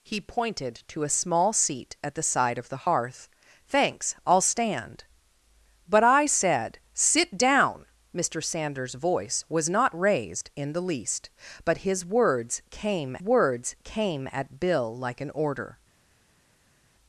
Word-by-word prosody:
He 215 -2 -5
pointed 170 - -5
to 155 - -6
a 150 - -3
small 175 +7 +3
seat 145 - +1
at 145 - -7
the 160 - -6
side 125 -4 +2
of 120 0 -10
the 135 -1 -10
hearth. 130 -8 -1 0.4
"Thanks, - - +1
I'll 180 +4 +6
stand." 215 +4 0 0.9
"But 215 +2 +6
I 275 +5 +7
said, 295 - +2
sit 310 - +4
down!" 265 +4 +4 0.3
Mister 170 -2 -3
Sanders' 145 -6 -4
voice 175 +7 -1
was 165 +1 0
not 220 -2 +2
raised 200 +1 0
in 145 0 -6
the 175 +3 -4
least, 160 - -4 0.3
but 165 -1 +1
his 190 -2 -2
words 150 - +1
came 170 -12 -4
words 160 - +2
came 175 -12 -4
at 135 0 -8
Bill 140 -11 0
like 125 0 -7
an 140 +1 -8
order. 140 -4 -5
165 Hz, 140 wpm, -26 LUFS, 130-200 Hz, 0.9 s, I